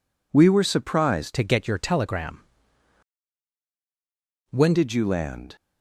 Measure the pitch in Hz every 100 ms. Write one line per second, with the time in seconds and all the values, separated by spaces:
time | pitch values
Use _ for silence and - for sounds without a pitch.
0 | _ _ _ 135 180 196 190 147 - 165
1 | 151 87 76 - 104 120 - 101 - 175
2 | 107 90 80 - _ _ _ _ _ _
3 | _ _ _ _ _ _ _ _ _ _
4 | _ _ _ _ _ 123 156 170 135 120
5 | 104 90 76 62 64 - _ _